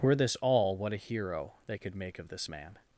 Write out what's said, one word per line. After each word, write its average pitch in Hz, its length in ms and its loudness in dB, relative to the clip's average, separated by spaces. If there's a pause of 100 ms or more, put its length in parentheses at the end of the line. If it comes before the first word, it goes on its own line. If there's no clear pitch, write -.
Were 139 140 6
this 135 220 2
all, 113 380 4
what 104 180 -2
a 104 40 -4
hero 92 540 -4 (160)
they 107 100 -4
could 98 180 -8
make 92 220 -8
of 85 120 -12
this 87 200 -8
man! 80 320 -12 (180)